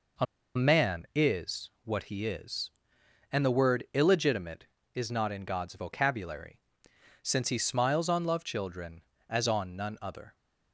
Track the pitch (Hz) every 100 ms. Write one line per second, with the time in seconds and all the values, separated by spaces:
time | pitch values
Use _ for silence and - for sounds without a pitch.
0 | _ _ 131 _ _ 127 131 160 113 85
1 | - 147 151 95 - - - _ - 104
2 | - 98 107 92 - - - _ _ _
3 | _ _ _ 143 135 123 131 123 - 135
4 | 160 185 147 110 85 80 - _ _ 123
5 | 113 117 107 101 98 92 87 - 90 -
6 | 139 123 87 73 82 - _ _ _ _
7 | - _ - 135 123 120 - 123 123 151
8 | 165 175 170 165 - 113 95 87 85 82
9 | _ _ _ 117 120 107 92 90 104 107
10 | 98 - - _ _ _ _